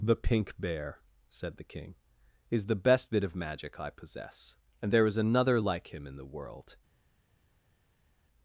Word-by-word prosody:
"The 115 Hz, +1 st, +5 dB
Pink 110 Hz, -2 st, 0 dB
Bear," 80 Hz, -6 st, -5 dB, 0.3 s
said -, -, -9 dB
the -, -, -14 dB
King, -, -, -13 dB, 0.6 s
"is 115 Hz, -3 st, 0 dB
the 110 Hz, -, +1 dB
best 125 Hz, +6 st, +4 dB
bit 105 Hz, -2 st, +2 dB
of 95 Hz, -3 st, -4 dB
magic 75 Hz, -5 st, -7 dB
I -, -, -6 dB
possess, -, -, -10 dB, 0.3 s
and 100 Hz, -, -2 dB
there 115 Hz, -1 st, +7 dB
is 110 Hz, 0 st, 0 dB
another 120 Hz, +2 st, +4 dB
like 95 Hz, -6 st, -1 dB
him 75 Hz, -2 st, -12 dB
in 70 Hz, 0 st, -14 dB
the 65 Hz, -, -13 dB
world. 70 Hz, -, -13 dB
105 Hz, 165 wpm, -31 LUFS, 80-115 Hz, 0.6 s, there